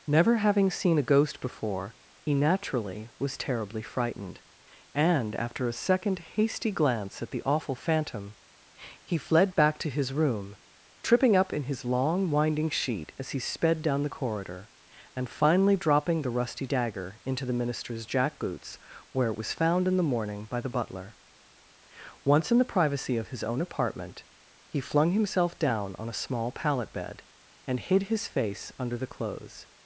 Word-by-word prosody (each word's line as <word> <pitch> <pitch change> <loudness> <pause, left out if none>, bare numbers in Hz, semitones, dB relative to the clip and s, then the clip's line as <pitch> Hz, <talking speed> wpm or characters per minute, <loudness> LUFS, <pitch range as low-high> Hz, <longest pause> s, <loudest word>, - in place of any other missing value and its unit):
Never 170 +11 +6
having 205 -3 +4
seen 175 -2 +2
a 145 - +3
ghost 140 +3 +4
before, 105 -4 -5 0.3
he 150 - +2
naturally 135 - 0
was 135 -1 -3
terribly 110 -3 -3
frightened, 115 -6 -5 0.5
and, 145 -8 +2
after 120 +1 -3
a 120 - -2
second 185 - +1 0.2
hasty 220 0 +1
glance 120 - 0
at - - -5
the - - -5
awful 145 -1 0
phantom, 125 -10 -2 0.7
he 170 - -2
fled 175 +6 +4
back 150 -1 +5
to 155 - -3
his 135 -1 -1
room, 115 -9 -1 0.5
tripping 240 -2 +6
up 185 0 +3
in 150 - -2
his 135 0 -5
long 150 +9 +1
winding 155 +1 +2
sheet 110 - -2
as 135 - -7
he 135 - -3
sped 165 +5 0
down 140 -3 +1
the 145 - -1
corridor, 105 - -6 0.4
and 130 -1 -4
finally 185 +9 +5
dropping 155 -1 +2
the 125 - -2
rusty 125 +2 -3
dagger 110 -6 -3
into 130 0 -3
the 125 - -1
Minister's 120 -2 -4
jack - - 0
boots, - - -6 0.3
where 125 -3 +1
it 110 - -4
was 110 -1 -3
found 175 +3 +2
in 185 0 +3
the 180 - +3
morning 110 -7 -2
by 120 +2 -3
the 130 - -5
butler. 105 -5 -5 1.1
Once 145 +5 +4
in 235 - +7
the 250 - +6
privacy 145 - +1
of 115 - -3
his 125 - -7
own 115 +6 -1
apartment, 175 - -4 0.4
he - - -3
flung 150 +5 +3
himself 185 -4 +1
down 105 - 0
on 110 +1 -6
a 115 - -3
small 120 -2 -3
pallet 135 -4 -1
bed, - - -8 0.5
and 125 -1 -1
hid 190 +6 +2
his 220 +1 -2
face 105 -8 -3
under 120 -1 -3
the 130 - -5
clothes. - - -8
135 Hz, 170 wpm, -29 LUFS, 115-165 Hz, 1.1 s, in